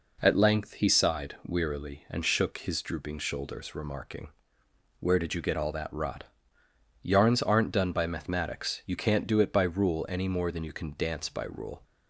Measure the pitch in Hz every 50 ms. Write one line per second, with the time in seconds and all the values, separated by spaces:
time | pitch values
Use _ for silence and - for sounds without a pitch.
0 | _ _ _ - - 98 - - 104 107 107 107 107 - - - 110 95 - -
1 | - 85 80 73 71 69 - - - - 87 87 82 76 73 71 71 73 71 76
2 | - - 87 87 82 - - - 98 85 _ - - - 82 - - - 87 76
3 | 71 76 76 76 - - 73 69 69 69 - 53 - - - 80 76 73 69 65
4 | - _ - - - - _ _ _ _ _ _ _ _ _ _ _ _ _ _
5 | 87 87 90 87 82 - - 87 76 90 80 78 76 76 76 78 78 - - 76
6 | 78 73 - - - - _ _ _ _ _ _ _ _ _ _ _ _ _ _
7 | - 87 95 98 107 117 120 120 - - 104 113 110 - - 104 95 90 87 92
8 | 82 85 85 80 - - 90 90 82 76 - - - - - - - - 90 -
9 | - 110 107 101 - 95 110 107 104 - - 101 92 90 82 95 101 92 82 80
10 | 78 - 92 90 95 95 92 90 87 87 82 85 82 78 76 - 85 78 71 -
11 | 82 82 80 76 - - - 57 53 52 - 52 55 52 - - - _ _ _
12 | _